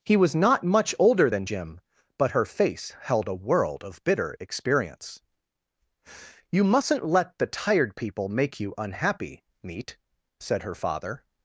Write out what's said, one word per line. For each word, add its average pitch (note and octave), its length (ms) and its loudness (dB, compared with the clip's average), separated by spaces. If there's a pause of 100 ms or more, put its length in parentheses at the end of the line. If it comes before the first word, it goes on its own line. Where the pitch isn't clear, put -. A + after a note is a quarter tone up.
He G#3+ 140 4
was F3 180 4
not G3+ 280 4
much G3+ 360 2
older F#3 300 6
than G2 180 0
Jim, F2 360 -8 (380)
but B2+ 140 2
her A#2 120 2
face - 460 -2 (120)
held A2 260 -2
a F#2+ 60 -4
world F#2 500 -2
of G2 200 -16
bitter D#3 360 -2
experience. - 800 -4 (1300)
"You F#3+ 140 4
mustn't C4 400 2
let E3+ 340 0
the B2+ 80 2
Tired D#3 500 0
People G2+ 320 -6
make B2+ 320 -2
you G2 180 -6
unhappy, G#2 640 -6 (200)
meat," F2+ 340 -12 (440)
said G2 220 -2
her F#2 120 -8
father. F2 500 -6 (200)